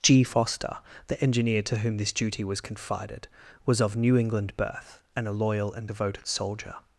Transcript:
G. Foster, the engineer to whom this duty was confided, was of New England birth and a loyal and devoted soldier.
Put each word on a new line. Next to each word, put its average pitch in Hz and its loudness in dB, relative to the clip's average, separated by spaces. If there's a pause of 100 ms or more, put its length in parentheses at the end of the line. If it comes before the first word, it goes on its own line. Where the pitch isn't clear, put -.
G. 131 8
Foster, - 0 (300)
the - -4
engineer 117 2
to 113 -2
whom 110 -2
this 104 -2
duty 110 -4
was 98 -4
confided, - -8 (380)
was 117 4
of 107 2
New 120 6
England 110 0
birth - -6 (140)
and 117 -2
a 104 -4
loyal 104 0
and 110 -8
devoted 101 -4
soldier. - -6 (240)